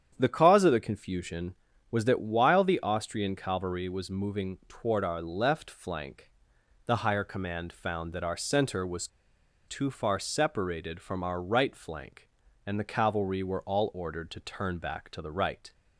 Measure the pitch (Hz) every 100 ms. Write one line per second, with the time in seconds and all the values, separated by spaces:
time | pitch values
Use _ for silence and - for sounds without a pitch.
0 | _ - 131 - 165 202 185 117 - 101
1 | - 92 87 85 87 - _ _ _ 117
2 | 110 123 110 113 131 180 190 180 101 107
3 | - 110 101 95 - 92 92 90 90 92
4 | 90 95 101 101 95 92 _ - 117 107
5 | 95 85 85 90 123 156 - - - 82
6 | 69 - - _ _ _ _ _ - 117
7 | 113 101 98 98 92 85 85 - 92 85
8 | 82 87 85 85 - 143 139 98 92 87
9 | - _ _ _ _ _ _ - 139 -
10 | 110 98 - - 151 - 90 82 82 87
11 | - 92 90 90 90 117 139 - - 78
12 | - - _ _ _ _ - 104 104 -
13 | 110 104 95 95 92 92 - 98 107 92
14 | 82 82 82 85 - - 98 87 78 73
15 | - - 78 82 90 65 - _ _